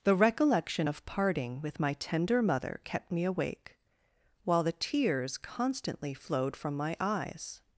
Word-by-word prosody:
The 200 -1 +7
recollection 220 - +4
of 145 +1 -4
parting 150 -10 -1
with 150 0 -6
my 145 -1 +2
tender 170 +11 +1
mother 175 - 0
kept - - -5
me 175 0 0
awake, 185 -3 -3 0.7
while 170 -1 +4
the 165 - +2
tears 165 - 0
constantly 245 - -3
flowed 130 0 -2
from 145 -2 -4
my 155 +3 -2
eyes. 205 +3 -3
165 Hz, 145 wpm, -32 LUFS, 145-200 Hz, 0.7 s, The